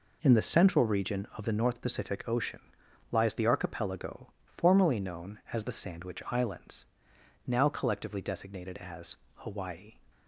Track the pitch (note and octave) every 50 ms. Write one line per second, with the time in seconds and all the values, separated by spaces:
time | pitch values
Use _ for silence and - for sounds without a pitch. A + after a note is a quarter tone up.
0 | _ _ _ _ - C#3+ A#2+ A2 - - - E3 F#3+ F#3+ - D3+ B2 G#2+ G#2 G2
1 | F#2+ - G2+ G2 G2 - - - G2 A2+ G#2+ G#2 A2+ B2 A#2 - - B2+ - -
2 | G#2+ - G2+ - - - A#2 B2 - - - - _ _ _ _ _ _ - _
3 | _ _ - A2+ A2+ A2+ - - A2 A2 B2+ - - - - - A2 F#2+ F#2+ F#2
4 | - - - - B2+ - _ _ _ _ - - - F3 F#3 G3 F#3+ D#3+ B2 G#2
5 | F#2+ F#2+ F2 E2+ E2+ G2 G#2+ - _ - - A2+ G#2 B2 - - - F#2 E2+ E2
6 | F2 F2+ F2 - - - B2 B2 B2+ G#2+ F2 - - - - - - _ _ _
7 | _ _ _ - - - _ _ _ - A#2+ A#2+ C#3 D3 - - - A#2+ G#2 -
8 | - G2+ G#2 G2 F#2 - F#2+ - - G2 G2 F#2 F2+ F#2 F2+ F2+ F#2 F2+ F2 E2
9 | E2+ - - - - _ _ - - A2+ G2 G2+ F#2+ F2+ E2+ F2 G2+ G#2+ - -
10 | _ - _ _ _